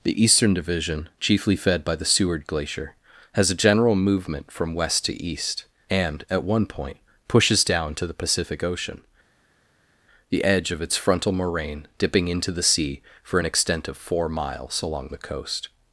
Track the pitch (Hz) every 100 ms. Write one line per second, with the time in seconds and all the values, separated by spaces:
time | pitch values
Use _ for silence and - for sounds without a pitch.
0 | - - 113 - 110 90 82 85 80 78
1 | 80 _ - 104 - 95 98 87 80 78
2 | - - 92 82 - 76 73 - 73 _
3 | _ - - - 95 90 107 104 117 98
4 | 98 98 90 73 - - 82 82 80 -
5 | - 62 85 80 - - - _ _ 95
6 | 87 73 - 92 90 110 101 - 67 -
7 | _ _ - 120 - 107 - 87 78 76
8 | 87 - 85 - 85 - 87 87 - -
9 | _ _ _ _ _ _ _ _ _ _
10 | _ _ _ 90 95 95 78 82 80 -
11 | - 90 - 92 90 85 76 73 - _
12 | 92 101 87 87 90 87 - - 73 69
13 | - - - 92 82 - - 82 80 78
14 | - 87 82 78 71 64 65 - 85 76
15 | 67 - - 71 - - - _ _